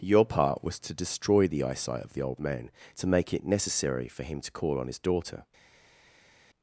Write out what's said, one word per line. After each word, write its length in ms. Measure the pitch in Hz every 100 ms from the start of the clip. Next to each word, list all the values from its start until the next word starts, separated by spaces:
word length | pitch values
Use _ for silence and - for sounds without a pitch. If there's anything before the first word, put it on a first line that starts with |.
Your 220 | 95 104
part 380 | 110 - 71 67
was 160 | 82 -
to 160 | -
destroy 520 | 78 90 - - 101 95
the 140 | 76
eyesight 400 | 65 65 - 62
of 140 | 58
the 80 | 69
old 180 | 67 64
man, 320 | 73 64 57 _ - -
to 100 | 92
make 260 | 90 85
it 140 | 90 -
necessary 600 | 104 95 - 73 64 60
for 160 | -
him 160 | 67 73
to 100 | -
call 280 | - 80 67
on 100 | 64
his 100 | 62
daughter. 480 | 92 90 - - - _ _ _ _ _ _ _ _ _ _ _